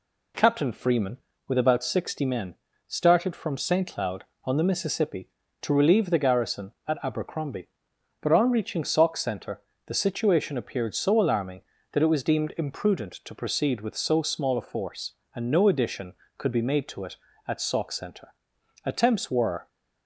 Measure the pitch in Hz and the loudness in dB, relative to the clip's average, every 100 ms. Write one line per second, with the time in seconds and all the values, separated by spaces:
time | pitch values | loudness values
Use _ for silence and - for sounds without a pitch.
0 | _ _ _ - - - 139 - 127 120 | _ _ _ 2 2 4 -4 0 2 2
1 | 98 120 _ _ - 127 127 123 - 185 | 0 -6 _ _ -2 2 4 2 0 -2
2 | 180 - 135 123 92 - _ _ _ - | -2 -4 -2 -2 -6 -12 _ _ _ 0
3 | 170 175 185 - 156 139 - 185 185 - | 4 4 2 -6 -6 -6 0 0 0 -4
4 | 92 95 - _ - 139 175 180 156 - | -4 -4 -12 _ -2 0 0 0 -4 -2
5 | 151 95 - _ _ _ - 143 147 208 | -2 -4 -12 _ _ _ 0 4 6 4
6 | 185 165 139 123 117 - 98 _ - 156 | 4 2 2 2 0 -6 -10 _ -6 -4
7 | 139 113 - 156 156 101 - _ _ _ | -4 -6 -6 -6 -6 -8 -12 _ _ _
8 | _ _ 151 165 254 240 - 170 143 - | _ _ 2 4 4 0 0 -4 -2 4
9 | 165 - - 104 - 101 _ _ - 117 | 4 2 -6 -6 -8 -10 _ _ -8 -2
10 | 202 - 214 170 - 139 - 127 113 - | -2 0 2 2 2 -6 -4 -2 -2 -2
11 | - 220 165 110 95 92 _ _ _ - | 0 2 2 0 -2 -10 _ _ _ 2
12 | 160 156 - 156 151 - 147 - 208 170 | 4 2 2 0 0 -4 -6 0 0 0
13 | 95 - - 110 117 - 147 117 107 - | -4 -10 -16 -8 -6 -2 0 -2 -4 -8
14 | - 160 151 - 135 123 - 113 95 - | 0 0 0 -4 -2 -2 -4 -6 -6 -8
15 | - _ _ 123 120 151 208 135 117 - | -14 _ _ -8 0 2 4 2 -2 -4
16 | 92 - _ - 131 117 120 147 139 - | -12 -16 _ -6 -2 0 0 -2 -4 -10
17 | 92 - _ _ - 113 - 117 104 - | -10 -10 _ _ -8 -6 -2 -2 -4 -8
18 | 90 - - _ _ _ _ _ - - | -10 -14 -20 _ _ _ _ _ -8 0
19 | 247 220 - 123 110 87 - _ _ _ | 2 2 0 0 0 -2 -10 _ _ _